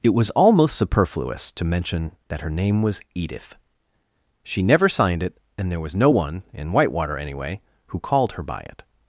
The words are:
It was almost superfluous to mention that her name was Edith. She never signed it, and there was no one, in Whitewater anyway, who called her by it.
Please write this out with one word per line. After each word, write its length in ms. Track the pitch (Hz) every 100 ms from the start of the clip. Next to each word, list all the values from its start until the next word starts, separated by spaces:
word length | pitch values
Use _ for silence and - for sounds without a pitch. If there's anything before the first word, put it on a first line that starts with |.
It 120 | 117
was 160 | 107 113
almost 460 | - 202 196 156 -
superfluous 720 | 104 - 92 - 64 - -
to 140 | -
mention 500 | 85 87 87 85 80 _ _
that 120 | 78
her 80 | 78
name 320 | 80 101 104
was 200 | 110 98 -
Edith. 420 | 90 78 65 - - _ _ _ _ _ _ _ _
She 200 | - -
never 260 | 95 160 190
signed 320 | - 98 85
it, 180 | 90 _ _ -
and 120 | 92
there 80 | 85
was 160 | 80
no 140 | 90 139
one, 360 | 120 73 90 -
in 180 | - 78
Whitewater 460 | 107 151 76 76 71
anyway, 420 | 73 69 71 95 _ _ _
who 120 | 92
called 340 | - 139 123
her 100 | -
by 160 | 71 58
it. 240 | 50 - _ _